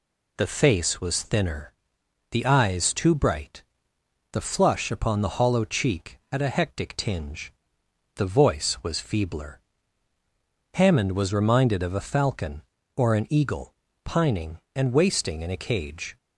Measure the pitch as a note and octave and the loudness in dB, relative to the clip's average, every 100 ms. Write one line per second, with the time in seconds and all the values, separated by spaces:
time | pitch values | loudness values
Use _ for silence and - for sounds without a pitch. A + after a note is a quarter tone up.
0 | _ _ _ - G2+ - D3+ F#2+ E2 - | _ _ _ -6 -4 2 4 4 -2 -4
1 | F2 - - A2 F#2 D2+ D2+ _ _ _ | -4 -4 -2 -2 -2 -4 -12 _ _ _
2 | _ _ _ A#2 A#2 C#3 G#2+ F2+ - - | _ _ _ -2 2 2 2 0 -2 2
3 | D#3+ D#3 B2+ D2+ D2 - _ _ _ _ | 2 4 0 0 -8 -20 _ _ _ _
4 | _ _ _ G#2+ - - F#3 G2+ - B2 | _ _ _ -8 -6 2 2 2 -6 -4
5 | A2+ G#2 G#2 - B2 A#2+ G#2+ - C3+ E2+ | -2 0 -2 2 2 2 -2 -2 -2 -2
6 | - - _ C#3 C#3 - E3 - - - | -8 -20 _ -4 -2 0 -2 -4 -8 -6
7 | - F2 D2 D#2 - _ _ _ _ _ | -4 -4 -6 -10 -14 _ _ _ _ _
8 | _ - G2 G#2 C#3 D2+ - - E2+ D#2 | _ -6 0 4 4 4 -6 -4 -6 -6
9 | - G#2+ F#2+ D#2+ D2 - _ _ _ _ | -4 -2 -2 -4 -10 -16 _ _ _ _
10 | _ _ _ _ _ _ _ - F#3+ D3+ | _ _ _ _ _ _ _ 2 4 6
11 | F#2+ F#2 F#2+ G#2 G#2+ A#2+ C3 G2 F2+ G2 | 2 0 0 2 4 4 4 2 -2 -4
12 | - C#3+ C#3 - E2+ D2 _ _ _ - | -2 0 0 -2 -8 -8 _ _ _ -2
13 | A#2 G#2+ G#2+ D3+ B2+ E2+ - _ _ _ | 2 2 2 0 0 -4 -8 _ _ _
14 | - E3+ D#3+ G2 E2 D#2+ _ C3+ C3 C3 | -4 0 2 0 -4 -12 _ -2 2 2
15 | F#3+ - - D#2 E2 F#2+ - A2 D2 D#2+ | 2 0 -4 -6 -6 -6 -4 -4 -4 -10
16 | - - _ | -14 -14 _